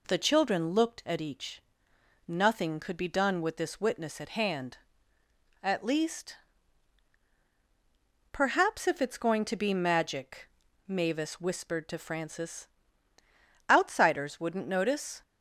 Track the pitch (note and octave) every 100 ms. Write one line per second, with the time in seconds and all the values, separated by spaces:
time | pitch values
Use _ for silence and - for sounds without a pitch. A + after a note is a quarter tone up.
0 | - F3 - D4+ C#4 F3+ E3 G3 A#3 -
1 | - E3 D#3 - - - _ _ _ _
2 | _ _ - E3+ G3+ A3+ E3 D#3 - F3
3 | F3 F#3 G3 F3+ D#3+ D#3 D#3+ - G#3+ -
4 | D#3 - D3+ A3 G#3 D3+ B2+ - _ _
5 | _ _ _ _ _ _ F#3+ G3 G#3+ D4
6 | D#4+ - - - _ _ _ _ _ _
7 | _ _ _ _ _ _ _ _ _ _
8 | _ _ _ - C4+ D4+ G4 - - E4+
9 | B3+ - A#3 A3 G#3+ G3 G#3 F#3+ F3 E3+
10 | D#3+ C#3 C3 - - _ _ _ - F#3+
11 | E3 D#3 D3+ - F3 E3+ - E3 D3+ E3
12 | - D#3+ D#3 - E3 - - _ _ _
13 | _ _ _ _ _ _ - C#4 F#4+ -
14 | F3 C#3+ C#3+ - E3 F#3 C3 F#3 G3 C#4+
15 | - - _ _